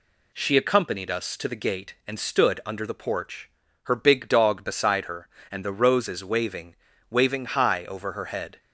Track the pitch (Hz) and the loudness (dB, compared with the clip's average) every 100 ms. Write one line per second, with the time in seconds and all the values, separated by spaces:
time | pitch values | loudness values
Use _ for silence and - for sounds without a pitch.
0 | _ _ _ - - 139 - 202 170 98 | _ _ _ -8 2 2 4 2 2 -4
1 | 92 90 - - 127 113 113 95 98 - | -4 -6 -6 -8 -6 -4 -4 -4 -8 -16
2 | - 107 - - 139 95 - 107 107 - | -12 -8 -2 4 4 2 -6 -6 -6 -6
3 | - 98 87 - - _ _ _ - 120 | -2 -4 -4 -14 -16 _ _ _ -2 4
4 | 143 135 - 120 107 101 101 - 107 98 | 4 4 4 4 4 2 -6 0 0 0
5 | 92 87 - - - 98 98 98 123 127 | -4 -12 -14 -20 -12 -6 -6 2 4 4
6 | 110 90 95 113 113 92 85 _ _ _ | 0 -10 -4 -2 -2 -8 -14 _ _ _
7 | _ 117 131 131 123 143 120 90 87 95 | _ 2 2 0 -4 0 2 0 -4 -8
8 | 98 98 92 101 85 - _ | -6 -6 -6 -6 -8 -14 _